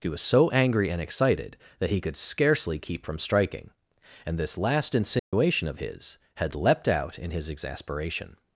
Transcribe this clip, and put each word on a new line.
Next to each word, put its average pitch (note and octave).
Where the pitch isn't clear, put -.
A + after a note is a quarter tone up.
He F2+
was D2+
so C#3
angry A#2+
and E2+
excited E2
that F2
he G2
could D#2
scarcely C#3+
keep -
from F2
striking, G2+
and E2
this D#2
last C3+
insinuation A#2
of D2
his -
had D#2+
leapt A#2+
out D2+
in E2+
his D#2+
exasperation. D2